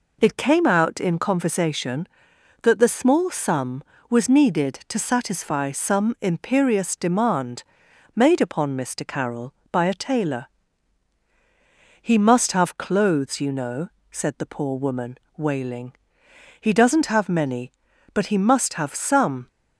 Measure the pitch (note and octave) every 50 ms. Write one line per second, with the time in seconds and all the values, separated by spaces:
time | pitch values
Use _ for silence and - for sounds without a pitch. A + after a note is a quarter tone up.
0 | _ _ _ _ A#3 G#3+ - - - B3 D4+ F4 F4 C4 F#3 E3+ D#3+ - - -
1 | - F#3 E3+ E3+ - - F#3+ F3 E3+ E3 - - E3+ D#3+ C#3+ - - C3+ B2 C#3+
2 | F#3+ _ _ _ _ _ _ _ _ _ _ _ - A#3 A#3 G#3 A#3+ A#3 - -
3 | - B3 C#4 E4 F4+ F4+ - - - - F3 C#3+ C3 B2+ B2+ C3+ - _ _ _
4 | _ _ A#3+ A#3+ - - C4 D4 D4 A#3 D#3+ D#3 C#3+ C3+ - - - _ - G#3+
5 | - - B3+ B3 - - G3 - - - D#3+ C#3+ C#3 C#3 C#3 - - - G3+ G3
6 | G#3 A3+ - _ - F#3+ E3+ - - - B3 C4+ C#4 C4 A3 G3 F3+ - - _
7 | - F3 F3 G3+ A#3 A#3+ F#3 C#3 C3 B2 B2 - - _ _ _ _ _ _ _
8 | _ _ _ G#3+ A#3+ D4+ F4+ F4 G#3+ - - E3 D3+ C#3+ C3+ C3 B2+ - - -
9 | - - - D3 C3 A#2+ A#2+ A#2 A#2+ C3 _ _ _ _ - F3+ E3+ F3+ G3 _
10 | - - C4+ B3 G3+ D#3 C3+ A#2+ C3 _ _ _ _ _ _ _ _ _ _ _
11 | _ _ _ _ _ _ _ _ _ _ _ _ _ _ _ _ _ _ _ _
12 | _ - A#3 G#3+ G3+ A3 B3 A#3+ - - - F#3+ F3 - - - - - F3+ G3
13 | G#3+ G3+ E3 C#3+ C3+ - - - D3 C#3+ C3+ C3+ B2+ A#2+ B2 C3 E3+ G3+ _ _
14 | _ _ - - - D3+ C#3 _ D#3 _ - - D3+ C#3 C3+ C3 C#3 C#3 B2+ B2+
15 | A#2+ A#2+ B2 _ _ _ _ - D3+ D3+ C#3 C3+ B2+ B2+ B2 A#2+ B2 B2 _ _
16 | _ _ _ _ _ _ _ - - - _ _ - A3 G#3 A#3 A#3 B3 C#4+ D#4+
17 | D4 - A3 A3 G3 - F3 E3 D3+ C3+ B2+ B2 B2 - _ _ _ _ _ _
18 | _ _ _ G#3+ F#3 - G#3+ F#3+ F#3+ A3 C4+ B3+ - - - - D3+ C#3+ - -
19 | - - C#4 C#4 A#3+ D#3+ C3+ B2+ B2+ _ _ _ _ _ _